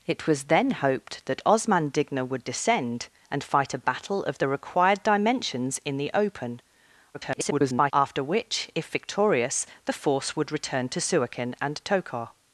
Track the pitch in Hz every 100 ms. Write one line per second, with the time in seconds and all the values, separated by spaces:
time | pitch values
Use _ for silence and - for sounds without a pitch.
0 | - 151 - 143 139 160 269 185 139 131
1 | - - - 131 - 220 220 180 151 151
2 | 143 139 127 131 127 - - 226 123 240
3 | - _ _ 143 - 143 135 135 127 127
4 | - 196 - 135 139 139 - 180 185 196
5 | 220 208 214 262 - 123 127 - 151 139
6 | 143 - 208 - 120 120 _ _ _ _
7 | _ 147 - 135 - 147 139 127 143 143
8 | 139 - 135 214 - - - 165 - 151
9 | - - 208 143 123 - - - - -
10 | 160 135 - - 147 151 - 135 127 175
11 | - 170 120 - 123 - 143 151 - 196
12 | - 120 113 _ _